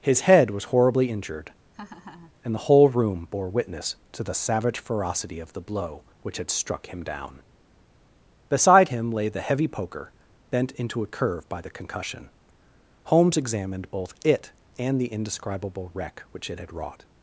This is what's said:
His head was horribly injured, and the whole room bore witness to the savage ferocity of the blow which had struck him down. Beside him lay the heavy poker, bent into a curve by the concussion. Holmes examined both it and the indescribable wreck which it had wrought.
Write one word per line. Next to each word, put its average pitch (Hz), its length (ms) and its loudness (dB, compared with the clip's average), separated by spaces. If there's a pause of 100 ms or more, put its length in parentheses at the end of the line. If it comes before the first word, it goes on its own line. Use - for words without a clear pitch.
His 131 200 2
head 160 280 8
was 101 160 -6
horribly 127 460 4
injured, 87 420 -8 (920)
and 117 100 -4
the 110 140 -4
whole 143 220 10
room 107 420 0
bore 98 180 -4
witness 95 460 -4 (180)
to - 120 -8
the - 100 -6
savage 113 460 0
ferocity 87 580 -4
of 82 140 -12
the 92 100 -10
blow 87 400 -8 (200)
which - 160 -8
had 87 120 -8
struck - 380 -6
him 87 160 -10
down. 73 380 -10 (1080)
Beside 185 380 8
him 117 240 -4
lay 107 160 0
the 107 140 -4
heavy 143 260 0
poker, 76 440 -8 (380)
bent 127 220 0
into 120 320 -4
a 101 40 -6
curve 90 400 -4
by 87 140 -8
the 80 80 -12
concussion. - 580 -10 (760)
Holmes 165 340 4
examined 98 540 -4
both 95 220 -8 (100)
it - 280 2 (240)
and 131 240 -2
the 117 120 -2
indescribable 98 840 -8
wreck 87 380 -8
which - 180 -10
it 87 80 -8
had 87 140 -14
wrought. 76 320 -10 (180)